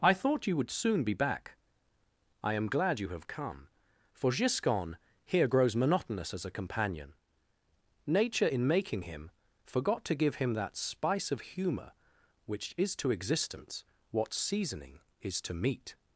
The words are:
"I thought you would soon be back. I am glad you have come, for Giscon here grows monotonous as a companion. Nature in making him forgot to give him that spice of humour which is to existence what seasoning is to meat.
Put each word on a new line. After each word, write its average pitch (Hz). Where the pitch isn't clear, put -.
"I 185
thought 269
you 180
would 131
soon 214
be 104
back. 123
I 107
am 107
glad 151
you 95
have 85
come, 78
for -
Giscon 123
here 170
grows 127
monotonous 127
as 95
a 92
companion. 90
Nature 202
in 127
making 143
him 78
forgot 196
to 165
give 143
him 123
that 101
spice -
of 120
humour 180
which -
is 190
to 131
existence 92
what 110
seasoning 95
is 95
to -
meat. 107